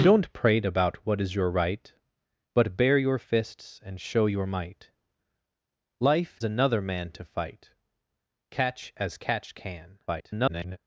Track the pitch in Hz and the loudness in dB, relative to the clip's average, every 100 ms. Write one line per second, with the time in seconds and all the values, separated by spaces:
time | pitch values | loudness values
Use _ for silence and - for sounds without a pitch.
0 | 156 214 - - 117 113 104 90 90 - | 8 6 2 0 2 4 2 2 0 0
1 | - 101 95 98 92 90 85 104 - _ | -2 -2 0 0 0 0 0 -4 -12 _
2 | _ _ _ _ _ - 110 90 127 143 | _ _ _ _ _ 2 2 2 2 2
3 | 131 131 - 113 110 - - - 98 95 | 0 -4 0 -2 -2 -14 -20 -18 -12 -12
4 | - 117 107 101 95 95 85 - - _ | -2 2 2 0 -2 -4 -6 -14 -20 _
5 | _ _ _ _ _ _ _ _ _ _ | _ _ _ _ _ _ _ _ _ _
6 | 127 156 175 _ 113 110 135 113 95 90 | 2 2 -2 _ -4 0 0 0 -2 -4
7 | 85 - 90 - 80 - _ _ _ _ | -6 -12 -10 -6 -6 -10 _ _ _ _
8 | _ _ _ _ _ - 127 - - - | _ _ _ _ _ -2 -2 -4 -18 -6
9 | 101 - - 113 - - 98 87 82 101 | -6 -4 -4 -4 -6 -14 -12 -12 -16 -14
10 | - 82 _ 107 127 85 87 92 | -8 -8 _ -2 -2 -2 -8 -12